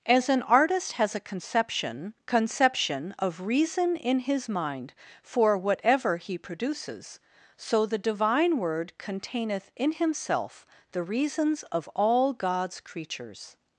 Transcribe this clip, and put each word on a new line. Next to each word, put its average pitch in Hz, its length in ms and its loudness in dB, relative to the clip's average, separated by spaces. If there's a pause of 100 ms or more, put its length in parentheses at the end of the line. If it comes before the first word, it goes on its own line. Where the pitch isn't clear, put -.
As 254 220 4
an 262 120 4
artist 302 520 4
has 214 200 0
a - 140 -6
conception 170 880 -4 (100)
conception 226 960 0
of 180 220 -2
reason 320 560 0
in 262 220 0
his 262 280 -2
mind 147 460 -4 (280)
for 214 360 4
whatever 202 580 2
he 175 220 -6
produces, 175 840 -8 (380)
so 220 280 2
the 214 120 -2
Divine 226 600 2
Word 170 400 -2
containeth 208 800 -6
in 294 160 2
Himself 294 720 -2 (280)
the 175 100 -2
reasons 294 600 0
of - 260 -4
all 247 420 2
God's 185 480 -2
creatures. - 760 -12 (200)